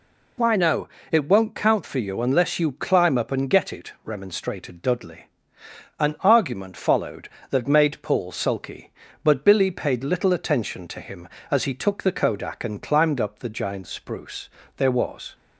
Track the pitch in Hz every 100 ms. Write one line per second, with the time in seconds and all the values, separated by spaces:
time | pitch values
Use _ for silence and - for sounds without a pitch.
0 | _ _ _ - 233 214 170 120 - -
1 | - 160 143 202 220 - 214 214 - 135
2 | 101 98 123 143 170 - 165 131 - 185
3 | 175 127 117 135 135 190 - 85 - -
4 | - 104 95 - - 101 - 87 127 123
5 | 87 82 - _ _ _ - - - _
6 | 151 151 185 233 180 101 92 - - 127
7 | 80 80 - - - 135 120 151 151 -
8 | - 127 90 - 131 113 - - - _
9 | - - 151 139 - 214 190 180 147 127
10 | 135 170 190 180 - 139 104 - 87 -
11 | - 92 87 - - 143 143 131 208 202
12 | 190 175 135 101 87 - 107 104 - 151
13 | 160 135 107 _ 117 107 104 98 92 -
14 | - 104 80 - - - - - 135 127
15 | 101 - - - _